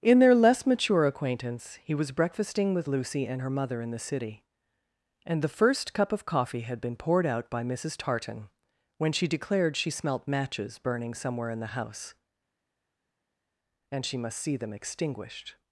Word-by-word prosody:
In 240 +3 +9
their 255 0 +11
less 240 +1 +7
mature 225 - +5
acquaintance, 125 -4 -3
he 155 - -6
was 150 -2 -1
breakfasting 190 +6 0
with 170 -5 -2
Lucy 135 0 -1
and 130 +1 -5
her 130 - -4
mother 135 -3 -3
in 115 - -6
the 115 - -6
city, 115 -4 -6 0.8
and 165 -2 -1
the 155 - -1
first 235 +5 +3
cup 205 0 +1
of 210 - -4
coffee 125 -1 -1
had 120 0 -7
been 120 +1 -5
poured 170 +7 +2
out 120 -6 -2
by 120 -1 -4
Missus 125 +6 -5
Tartan, 115 -4 -4 0.5
when 155 0 +1
she 175 +4 +1
declared 165 -2 +1
she 165 - +1
smelt 145 -4 -3
matches 135 -7 -3
burning 120 -1 -4
somewhere 120 -1 -4
in 115 0 -6
the 110 -1 -8
house, - - -7 1.8
and 135 -2 -4
she 135 - -3
must 115 -2 -5
see 145 -4 -2
them 115 -3 -8
extinguished. 135 +7 -7
135 Hz, 175 wpm, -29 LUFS, 120-165 Hz, 1.8 s, their